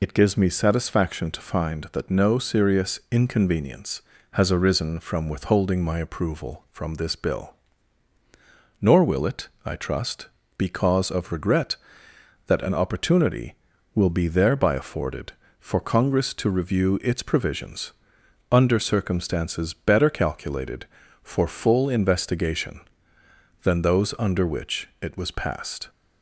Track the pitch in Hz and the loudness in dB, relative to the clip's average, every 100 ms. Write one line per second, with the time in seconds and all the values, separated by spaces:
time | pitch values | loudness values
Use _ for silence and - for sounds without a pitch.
0 | 101 - 104 101 95 - 107 117 - 110 | 0 4 4 4 0 2 2 2 0 0
1 | 92 - 82 - - 95 80 78 78 - | 0 -2 -6 -6 -4 -2 -2 -4 -6 -8
2 | - 95 101 123 - 110 101 95 95 - | -2 2 2 2 0 2 2 2 0 -8
3 | _ 120 123 117 92 82 69 58 - - | _ 0 2 2 2 0 -4 -12 -12 -14
4 | _ - _ - 92 90 92 92 80 82 | _ -20 _ 0 2 4 4 2 -2 -6
5 | - 85 78 73 - 104 95 92 85 82 | -4 -4 -4 -6 0 2 2 0 0 -2
6 | 80 - 85 76 62 - _ - 78 80 | -6 -4 -6 -4 -10 -12 _ -10 -8 -6
7 | 82 - 85 60 - _ _ _ _ _ | -6 -4 -4 -4 -10 _ _ _ _ _
8 | _ _ _ _ _ _ _ _ 104 175 | _ _ _ _ _ _ _ _ 6 6
9 | 147 67 80 - - _ - - - 71 | 6 0 -2 -6 -16 _ -10 -8 -4 -4
10 | 120 - - _ _ - 95 - 92 92 | -4 -10 -16 _ _ -4 -4 0 2 2
11 | 95 90 - 80 90 156 - - - - | 0 -4 -4 -4 0 0 0 -10 -14 -20
12 | - - _ _ - 90 - 78 92 90 | -20 -20 _ _ -2 0 0 -2 -2 -4
13 | - 180 131 58 58 - _ _ _ - | 2 2 2 -2 -10 -16 _ _ _ 2
14 | 95 85 85 87 101 135 90 67 - 78 | 2 2 0 4 4 4 0 0 -6 -6
15 | 65 67 - _ _ _ - 92 - 117 | -6 -8 -14 _ _ _ -4 -4 0 2
16 | 135 135 131 - 107 92 90 92 92 98 | 2 0 -2 -4 -2 -2 0 0 2 0
17 | - 120 - 139 80 69 - - - _ | -2 -4 -2 0 0 -6 -10 -14 -14 _
18 | _ _ _ _ _ 123 127 113 - 104 | _ _ _ _ _ 4 6 2 2 0
19 | - 90 - 87 82 - 82 - - 104 | 0 -4 -2 -4 -2 -4 -6 -2 2 4
20 | 147 - 85 - 80 69 64 64 - _ | 4 2 -2 -2 -8 -6 -6 -10 -14 _
21 | - _ - - 85 - 117 123 139 120 | -20 _ -6 -2 -2 0 2 2 2 2
22 | 95 90 - 85 82 80 - - - _ | 2 0 0 -2 -2 -2 -6 -12 -20 _
23 | _ _ _ _ _ _ - 87 85 92 | _ _ _ _ _ _ 0 2 4 4
24 | 104 - 110 90 90 67 - - - _ | 2 -2 -2 2 0 -2 -6 -10 -10 _
25 | 82 - 90 - 80 - - - - _ | -8 -6 -6 -6 -6 -8 -10 -12 -14 _
26 | _ _ | _ _